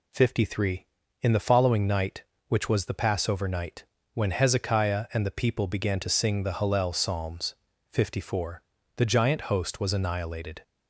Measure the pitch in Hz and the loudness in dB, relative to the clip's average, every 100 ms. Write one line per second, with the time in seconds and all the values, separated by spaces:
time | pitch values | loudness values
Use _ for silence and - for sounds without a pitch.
0 | _ - 123 - 104 - 101 92 _ _ | _ 2 2 4 0 0 -2 -2 _ _
1 | _ _ 120 110 - 123 127 110 101 101 | _ _ 2 2 6 6 6 2 2 0
2 | 95 - _ _ _ 113 - 107 - - | 0 -4 _ _ _ -2 2 0 0 -2
3 | 110 101 - 95 95 90 87 - - _ | 0 0 -2 -2 -2 -4 -6 -10 -20 _
4 | _ - 101 90 135 123 - 110 104 101 | _ -2 -2 2 2 2 0 0 2 0
5 | 113 117 98 - 120 - 95 98 101 98 | -2 -2 -2 0 -2 0 -2 -2 -2 -2
6 | - - 110 101 95 90 104 101 90 85 | -2 0 0 0 -2 -2 0 0 0 -2
7 | - 85 82 85 - - _ _ _ - | -4 -4 -6 -8 -10 -10 _ _ _ 0
8 | 110 101 - 95 85 87 _ _ _ - | 0 -2 -4 -6 -6 -10 _ _ _ -2
9 | 117 120 120 156 - 98 85 - 98 98 | 2 4 2 0 -2 -2 -2 -4 -2 0
10 | 92 87 85 82 82 82 _ _ | -2 -4 -6 -8 -10 -14 _ _